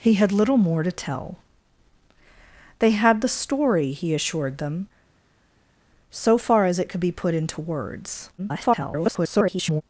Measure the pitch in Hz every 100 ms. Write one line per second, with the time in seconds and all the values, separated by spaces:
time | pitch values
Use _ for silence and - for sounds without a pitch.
0 | 226 196 208 202 214 269 180 165 170 -
1 | - 135 - 185 _ _ _ _ _ _
2 | _ _ _ - - - - _ 226 208
3 | 226 220 240 - - 277 285 180 139 139
4 | 170 151 - 165 135 139 147 165 196 _
5 | _ _ _ _ _ _ _ _ _ _
6 | _ - 226 233 - 226 185 180 180 180
7 | 175 - 180 165 160 - 160 156 104 -
8 | 190 - - - 202 - - 233 - -
9 | 175 - 165 - 208 185 - 151